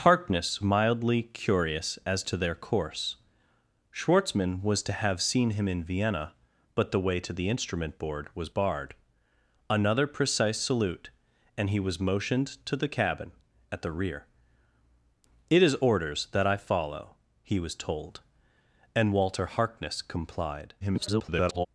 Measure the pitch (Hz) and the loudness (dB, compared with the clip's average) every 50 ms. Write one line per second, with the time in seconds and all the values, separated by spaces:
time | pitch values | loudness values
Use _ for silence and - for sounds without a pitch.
0 | - 175 180 175 175 - 95 85 - - - - 101 98 98 104 110 113 120 117 | 8 6 6 6 2 -2 -2 -2 0 -2 -4 0 2 2 4 4 4 2 2 2
1 | 117 117 120 117 113 - - - - - 101 90 85 80 78 80 - - - - | 0 0 0 0 -2 -4 -12 -4 0 2 2 4 2 0 -2 -4 -4 -6 -8 -6
2 | _ 92 95 92 - - - 87 87 85 82 - - - 120 101 82 76 - - | _ -2 -2 -2 -2 -4 -2 -2 -2 -2 -2 -6 -4 -2 -2 0 0 -2 -6 -8
3 | - - - _ _ _ _ _ _ _ _ _ _ _ _ _ _ _ - - | -8 -8 -10 _ _ _ _ _ _ _ _ _ _ _ _ _ _ _ -12 -4
4 | - - 170 190 190 - - 101 92 90 92 92 98 107 104 98 - - 98 - | 2 4 4 4 4 2 0 0 0 0 -2 -2 0 0 0 0 0 -4 -4 -2
5 | 110 101 95 87 - - - 127 123 117 104 107 101 98 90 87 82 85 92 92 | 0 -2 0 0 -2 0 2 2 2 2 0 0 0 0 0 -2 -2 -2 -2 -2
6 | 104 110 101 78 76 - _ _ _ _ _ _ _ _ _ 117 107 - - 101 | 0 -2 -2 -4 -6 -8 _ _ _ _ _ _ _ _ _ -2 0 2 0 0
7 | 92 95 90 90 - - 90 87 90 98 117 127 - - - 85 82 76 - _ | 2 2 0 0 -2 -4 -4 -2 -2 -2 -2 -2 -4 -4 -4 -4 -4 -4 -6 _
8 | 78 78 73 73 73 - _ 87 82 76 _ 101 98 98 82 71 69 65 - _ | -6 -6 -4 -6 -8 -8 _ -8 -8 -4 _ 0 0 0 -2 -4 -8 -10 -16 _
9 | _ _ _ _ _ _ _ _ _ _ _ _ _ _ 107 107 104 104 110 127 | _ _ _ _ _ _ _ _ _ _ _ _ _ _ 2 4 4 4 4 2
10 | 147 143 - - 143 - - - 113 107 110 - - - 131 117 107 90 82 - | 2 0 0 -2 0 0 2 2 2 2 2 -2 -2 0 2 2 2 0 0 -4
11 | - - _ _ _ _ _ _ _ _ _ - 104 98 104 104 95 95 85 80 | -12 -20 _ _ _ _ _ _ _ _ _ -2 -2 0 0 0 0 0 -2 0
12 | 95 92 95 101 98 - 127 127 139 - - - _ - 143 135 156 143 - - | 0 0 2 0 0 0 0 0 0 -2 -6 -14 _ -6 -2 -2 -2 -4 0 0
13 | 107 87 78 - 80 85 - - _ _ _ _ _ _ - - - 90 78 85 | 0 0 0 -4 -8 -14 -14 -20 _ _ _ _ _ _ -10 -6 -6 -6 -4 -2
14 | 98 92 71 71 - _ _ _ _ _ _ _ _ _ _ _ _ _ _ _ | -4 -4 -4 -8 -12 _ _ _ _ _ _ _ _ _ _ _ _ _ _ _
15 | _ _ _ _ _ _ _ _ _ _ 156 180 185 151 131 - 135 123 110 90 | _ _ _ _ _ _ _ _ _ _ 4 6 6 6 4 4 4 4 4 4
16 | 80 76 73 - - - - 101 98 98 98 101 - - 104 90 78 73 73 - | 2 -2 -4 -6 -8 -2 0 2 2 2 0 0 0 0 0 0 0 -2 -6 -10
17 | - - - _ _ _ _ _ _ - 107 95 85 80 - - - - 82 76 | -12 -14 -20 _ _ _ _ _ _ -2 -2 -2 -2 -4 -8 -8 -4 -4 -4 -4
18 | 76 80 - - _ _ _ _ _ _ _ _ _ _ _ _ _ _ _ 117 | -6 -12 -16 -20 _ _ _ _ _ _ _ _ _ _ _ _ _ _ _ 2
19 | 110 104 98 98 95 95 - - 92 - - - 113 - - - 80 73 - - | 2 4 4 2 2 2 0 -2 -4 -2 0 0 0 0 -2 -10 -10 -8 -8 -10
20 | - - - 87 80 - - - 85 78 73 73 76 - - _ 98 101 95 90 | -10 -6 -6 -6 -6 -6 -6 -6 -6 -4 -6 -8 -12 -16 -14 _ -4 -2 -2 -2
21 | - 95 101 110 - - 80 85 90 87 - 90 87 _ | 0 0 -2 -2 -2 -2 0 2 2 0 0 -2 -4 _